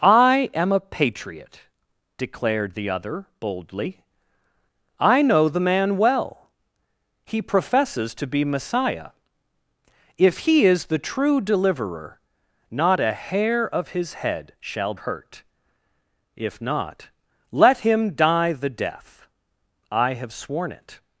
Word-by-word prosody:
"I 250 +6 +7
am 170 +4 +1
a 195 - +4
patriot," 120 - -5 0.6
declared 105 -3 -3
the 105 0 -5
other 155 - -6
boldly. 100 - -7 1.0
"I 260 +3 +6
know 215 - +5
the 155 +3 -2
man 190 +2 +2
well. 235 +7 0 0.7
He 220 - -4
professes 195 - 0
to - - -5
be 145 +2 -1
Messiah. 145 - -2 1.1
If 185 -2 +4
he 320 -5 +5
is 180 -2 +4
the 160 - 0
true 275 - 0
Deliverer 185 - -2 0.5
not 175 +10 +2
a 110 - +1
hair 220 - -1
of 180 - -4
his 175 -2 -5
head - - -5
shall - - -5
hurt; - - -10 0.9
if - - -7
not, - - -5 0.4
let 265 - +6
him 220 -3 +1
die 170 +3 +3
the 140 -2 -4
death. 120 - -9 0.6
I 125 +2 +1
have 120 -2 -10
sworn 170 +5 -6
it." - - -19
180 Hz, 120 wpm, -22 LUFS, -, 1.1 s, I